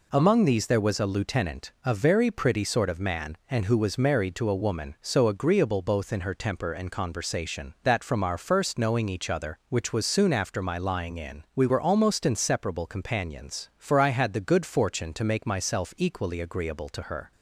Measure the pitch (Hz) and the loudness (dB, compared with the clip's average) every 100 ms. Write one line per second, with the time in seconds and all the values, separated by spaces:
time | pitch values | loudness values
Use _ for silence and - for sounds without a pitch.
0 | _ 139 170 233 175 113 - 117 104 - | _ 4 6 6 4 4 2 2 2 0
1 | 101 98 98 135 90 67 - _ 131 104 | 0 0 0 0 -2 -6 -14 _ -4 2
2 | 143 208 240 - 131 107 101 123 95 85 | 4 4 2 2 0 2 0 0 0 0
3 | 98 85 76 78 _ 127 95 117 104 - | -2 -2 -6 -12 _ -2 2 2 2 2
4 | 135 135 95 - 110 95 107 85 71 - | 2 2 0 -2 -2 0 0 -2 -8 -12
5 | - 147 117 101 143 202 131 101 92 101 | 0 4 4 4 2 4 2 0 0 0
6 | 95 104 92 90 113 95 87 80 92 - | 0 -4 -4 -4 -4 -2 -4 -6 -6 -4
7 | 90 87 - 95 80 - 71 - 131 117 | -4 -4 -4 -4 -4 -8 -10 -4 0 0
8 | - 117 92 85 - 185 185 - 113 117 | 0 0 0 -2 0 0 0 -2 0 0
9 | 107 90 - 82 78 78 _ 123 - 117 | -2 -4 -4 -4 -6 -10 _ -2 0 -2
10 | - - 202 123 92 110 95 87 95 90 | 0 2 4 2 -2 -4 -4 -2 -2 -2
11 | 85 85 73 71 - - 131 127 160 208 | -4 -8 -10 -14 -8 0 4 4 4 4
12 | 214 - 156 110 - 131 101 85 85 98 | 4 2 0 0 0 -2 -2 -6 -6 -8
13 | - 110 87 69 69 - - _ - 139 | -4 -4 -4 -8 -10 -12 -12 _ 2 4
14 | 139 123 120 104 92 180 160 - 104 - | 4 2 0 -2 2 0 2 0 0 -2
15 | 80 80 110 110 - 98 - 104 87 - | -8 -2 -2 -2 -2 -4 -2 -2 -4 -2
16 | 175 - 92 85 85 95 82 78 73 - | -4 -2 -4 -4 -6 -4 -4 -6 -8 -10
17 | - 78 - _ | -8 -10 -10 _